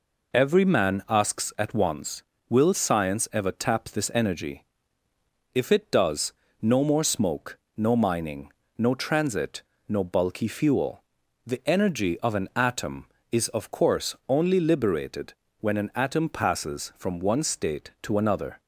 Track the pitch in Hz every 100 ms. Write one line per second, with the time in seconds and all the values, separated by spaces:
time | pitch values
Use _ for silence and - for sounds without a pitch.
0 | _ _ _ 120 139 180 190 143 95 98
1 | - 110 104 - - - 104 110 90 73
2 | - - _ _ _ 120 160 196 - 117
3 | 95 104 - 110 95 - - 113 - 110
4 | - 117 107 82 78 69 _ _ _ _
5 | _ _ _ _ _ 127 - 208 _ 117
6 | 87 76 - _ _ _ 110 127 147 147
7 | 156 - 92 73 - - _ - 110 120
8 | 104 85 82 71 71 _ _ - 117 127
9 | - 156 151 98 67 - _ _ - 104
10 | 90 95 90 - 110 - 151 113 67 -
11 | _ _ _ _ - 123 - 185 208 131
12 | 95 85 117 104 95 - 123 - 76 69
13 | - _ _ 117 - 110 - - 156 85
14 | - - - 139 175 185 156 160 113 78
15 | 69 73 - _ _ _ 107 104 104 117
16 | 131 160 160 - 104 85 80 71 - _
17 | 98 87 95 123 156 - 87 73 - _
18 | - 104 107 90 69 -